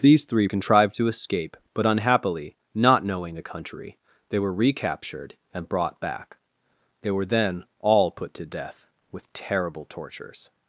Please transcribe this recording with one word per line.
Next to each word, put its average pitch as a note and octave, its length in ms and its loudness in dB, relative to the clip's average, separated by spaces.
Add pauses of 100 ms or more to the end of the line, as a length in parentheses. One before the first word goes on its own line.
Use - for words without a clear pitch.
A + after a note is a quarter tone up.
These C#3+ 240 8
three G#2+ 220 2
contrived G#2 480 4
to A#2 120 0
escape, F#2 480 -6 (200)
but G#2+ 100 -2
unhappily, G#2 720 0 (180)
not A#2 320 4
knowing F2+ 300 -6
the D#2+ 80 -10
country, - 560 -14 (320)
they G#2+ 80 0
were G2 140 0
recaptured F2+ 840 -2 (180)
and F2 160 -8
brought F2 320 -2
back. - 360 -10 (640)
They G#2 80 -4
were G2 160 -2
then G2 380 -2 (140)
all G#2 320 4
put - 240 -12
to E2+ 120 -10
death, D2+ 400 -10 (240)
with - 240 -14
terrible E2+ 520 -4
tortures. - 640 -16 (200)